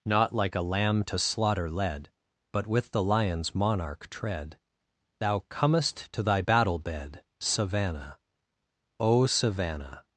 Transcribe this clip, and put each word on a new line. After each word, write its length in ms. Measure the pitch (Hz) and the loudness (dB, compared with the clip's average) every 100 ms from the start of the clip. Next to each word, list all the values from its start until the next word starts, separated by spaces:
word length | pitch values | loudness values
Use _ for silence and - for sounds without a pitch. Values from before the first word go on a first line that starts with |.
Not 280 | 107 107 110 | 2 2 4
like 220 | 117 98 | 2 0
a 60 | 92 | 0
lamb 420 | 87 95 107 107 | 0 2 2 2
to 140 | 101 92 | 0 -2
slaughter 500 | - - 110 98 82 | -2 0 0 0 -2
led, 400 | 82 95 73 - _ _ _ _ | -2 -4 -4 -12 _ _ _ _
But 160 | 101 104 | -4 0
with 240 | 113 - | -2 0
the 120 | 110 | 0
lion's 520 | 95 110 104 85 82 | 2 2 2 -2 -2
monarch 540 | 95 104 101 80 73 - | 0 2 2 -4 -10 -14
tread, 480 | - 110 85 76 - _ _ _ _ _ _ | -8 -6 -6 -8 -16 _ _ _ _ _ _
Thou 240 | 104 104 _ | -2 -2 _
comest 640 | - 147 165 143 - - | 0 2 2 0 -6 -10
to 80 | - | -2
thy 200 | 104 98 | 2 2
battle 380 | 92 117 107 85 | 4 4 4 0
bed, 460 | 82 78 71 71 _ _ | -4 -8 -10 -14 _ _
Savannah! 800 | - - 101 104 98 78 69 - _ _ _ _ _ _ _ _ | -4 -2 0 0 -2 -4 -10 -18 _ _ _ _ _ _ _ _
O 260 | 110 120 127 | 2 4 4
Savannah! 760 | - 120 98 85 78 69 - _ | 2 0 0 -2 -4 -10 -14 _